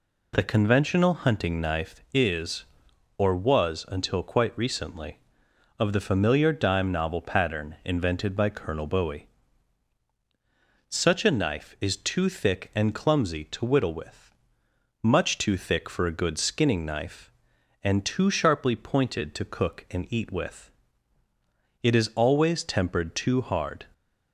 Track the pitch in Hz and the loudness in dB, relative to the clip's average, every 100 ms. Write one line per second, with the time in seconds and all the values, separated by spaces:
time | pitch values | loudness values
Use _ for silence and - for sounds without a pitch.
0 | _ _ _ - 101 110 104 127 147 180 | _ _ _ -2 0 2 4 4 4 2
1 | 180 160 135 107 85 82 80 80 80 - | 2 2 0 0 -2 -2 -2 -2 -6 -12
2 | _ 135 117 85 82 - - _ _ _ | _ 0 2 0 -6 -10 -14 _ _ _
3 | _ - 98 92 107 135 85 80 - 92 | _ 0 0 2 2 2 2 -4 -8 -6
4 | - 92 - 123 113 - 123 - 82 87 | -4 -4 0 0 0 -2 -6 -4 -8 -10
5 | 78 - _ _ _ _ _ _ 107 104 | -12 -14 _ _ _ _ _ _ 0 0
6 | - 95 104 139 156 156 101 95 95 87 | 0 2 4 4 2 2 2 2 0 0
7 | 80 85 - 101 82 78 76 82 - 87 | -2 -4 -2 0 0 -4 -10 -12 -4 -2
8 | 87 90 104 98 104 - - 78 76 95 | 0 0 -2 0 -2 -2 -8 -6 -2 -2
9 | 82 73 - _ _ _ _ _ _ _ | -2 -6 -14 _ _ _ _ _ _ _
10 | _ _ _ _ _ _ _ _ _ - | _ _ _ _ _ _ _ _ _ 0
11 | 170 185 214 123 82 73 - - 101 - | 2 4 2 2 -2 -4 -12 -6 -6 -4
12 | - - 185 - 101 92 - 107 107 104 | -4 0 -2 0 0 0 -4 -2 -2 0
13 | - 151 98 80 78 - 120 139 92 80 | 0 2 0 -6 -10 -8 0 0 0 -6
14 | 78 - _ _ _ _ _ _ _ _ | -12 -20 _ _ _ _ _ _ _ _
15 | 110 147 180 - - 92 - 82 - - | 4 4 2 -2 -2 -2 0 -2 -2 -4
16 | 87 80 85 78 - - 151 92 78 76 | -4 -2 -4 -2 -6 0 0 2 -4 -6
17 | 80 - - _ _ _ _ _ 101 101 | -8 -14 -20 _ _ _ _ _ 0 0
18 | - - 196 - 165 147 131 117 - 139 | 0 0 0 4 2 2 0 -2 0 0
19 | 131 - 78 - 98 - 90 - _ 90 | 0 -2 -8 -8 -8 -2 -4 -4 _ -8
20 | 87 117 - 90 80 - - _ _ _ | -4 -6 -4 -6 -8 -12 -20 _ _ _
21 | _ _ _ _ _ _ _ _ 120 117 | _ _ _ _ _ _ _ _ 4 4
22 | 113 - 120 143 160 165 - - 90 87 | 2 2 4 4 2 0 -2 -2 0 -2
23 | 82 - - 127 120 90 71 - - _ | -4 -2 0 0 0 -4 -4 -10 -18 _
24 | _ _ _ | _ _ _